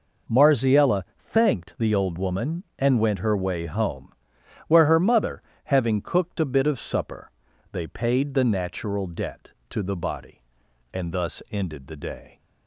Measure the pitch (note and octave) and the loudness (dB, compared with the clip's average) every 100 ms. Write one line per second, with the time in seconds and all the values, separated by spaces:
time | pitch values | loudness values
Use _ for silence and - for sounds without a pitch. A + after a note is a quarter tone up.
0 | _ _ - A2+ D3+ C3 C3 C#3 C#3+ G2+ | _ _ -2 4 6 4 4 4 4 0
1 | - _ _ A3 A#3 G#2 - - A2+ G2+ | -4 _ _ 2 2 0 -6 -2 2 2
2 | F#2+ E2+ F#2 F2+ C3 E3+ - - C#3 B2 | 0 -2 -2 -2 -2 -4 -10 -2 2 2
3 | A2 G2 G#2 G#2 F#2 F2 E2+ F#2 G#2 C2+ | 2 0 0 0 0 -2 -4 -2 -2 -4
4 | C2 _ _ _ _ - - E3 D3+ D#3+ | -14 _ _ _ _ -20 2 4 6 4
5 | F#3+ A#3+ G#2 C#2+ _ _ - C3+ A#2 G#2+ | 4 2 0 -8 _ _ 0 0 2 -2
6 | - F3+ F3+ - D3 C3+ C#3+ C3+ - G2 | 0 -2 -2 -4 0 0 0 -2 -4 -4
7 | - C#2+ - _ _ _ _ F#2+ E2 - | -4 -12 -16 _ _ _ _ -6 -6 -4
8 | A#2 B2+ C#3+ C3+ B2 G2 F2 - G#2+ G2+ | -2 0 0 0 2 0 -4 -6 -6 -4
9 | F#2+ E2+ F2 - - _ _ A2 F#2+ F#2 | -4 -6 -8 -8 -20 _ _ -6 -4 -4
10 | E2+ D2 C2+ _ _ _ _ _ _ F#2+ | -4 -6 -12 _ _ _ _ _ _ -6
11 | E2+ F2+ E2+ - - G#2 F#2 D2+ C#2 D2+ | -4 -2 -4 -6 -8 -6 -4 -6 -12 -10
12 | D2+ C2 - _ _ _ | -8 -10 -14 _ _ _